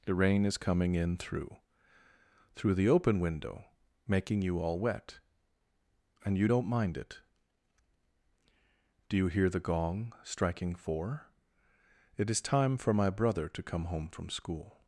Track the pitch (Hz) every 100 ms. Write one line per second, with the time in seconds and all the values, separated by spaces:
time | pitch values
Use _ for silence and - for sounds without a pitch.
0 | - 92 95 101 101 - - 90 87 87
1 | 85 87 - 73 71 - _ _ _ _
2 | _ _ _ _ _ - 110 92 101 175
3 | 147 101 85 78 62 50 - _ _ _
4 | - 95 - 107 92 87 82 85 117 107
5 | - - _ _ _ _ _ _ _ _
6 | _ _ 101 95 107 123 98 120 98 67
7 | - - _ _ _ _ _ _ _ _
8 | _ _ _ _ _ _ _ _ _ _
9 | _ 98 92 87 95 90 90 82 82 95
10 | 117 - - - 90 87 90 87 - 80
11 | 92 151 - _ _ _ _ _ _ _
12 | _ - 104 110 - 139 135 131 - 104
13 | 98 101 113 92 78 - - 85 82 82
14 | 80 - 78 - - 82 - -